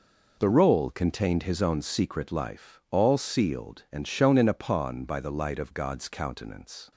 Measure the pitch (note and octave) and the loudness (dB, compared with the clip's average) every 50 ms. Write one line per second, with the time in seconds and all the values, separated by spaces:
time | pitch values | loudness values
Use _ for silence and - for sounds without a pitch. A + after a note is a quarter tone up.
0 | _ _ _ _ _ _ _ _ G#2+ G2 A2 D3 F#3+ F3+ A#2 D#2+ C#2 B1+ - - | _ _ _ _ _ _ _ _ 2 4 6 6 6 6 6 4 2 -2 -2 0
1 | F2+ E2+ - - G#2 F2+ F2 E2+ D#2+ F#2 F2 E2+ G2+ E2+ E2 D2+ C#2+ - - - | 0 0 0 0 0 2 2 0 0 -2 -2 0 0 0 0 -2 -4 -4 -2 -2
2 | F#2+ - - D#2 D2 - E2+ D#2 C2+ A1 G1+ - - - - _ _ _ - F#2 | -2 -2 -2 -6 -6 -4 -4 -4 -4 -6 -10 -16 -20 -20 -20 _ _ _ 0 2
3 | G#2 B2 C#3 C#3 - - - - G#2+ E2 C2+ B1 A1 A1+ - - - _ - D2 | 4 4 2 0 -2 -2 0 0 0 0 0 -4 -8 -12 -16 -20 -18 _ -8 -8
4 | C#2+ - - - C3+ C3+ C#3 C3 A#2 A2 G2 _ - - G#2+ E2 C#2+ B1+ B1 B1+ | -8 -6 0 2 4 6 6 6 6 4 2 _ -2 -2 -2 -2 -2 -4 -6 -8
5 | C2 C2+ D#2 C#2 C2 D2 D2 D2+ D2+ D2 C#2 C2 D2 C2+ - D#2+ C#2+ C2+ C2+ B1 | -6 -6 -6 -6 -4 -4 -4 -4 -4 -4 -4 -6 -8 -8 -6 -6 -6 -6 -6 -8
6 | - - - - D#2+ C2+ A#1+ - A#1 A1 G1+ G1+ G1+ - - - - _ _ | -10 -12 -8 -6 -6 -6 -6 -10 -14 -14 -14 -16 -18 -18 -18 -18 -20 _ _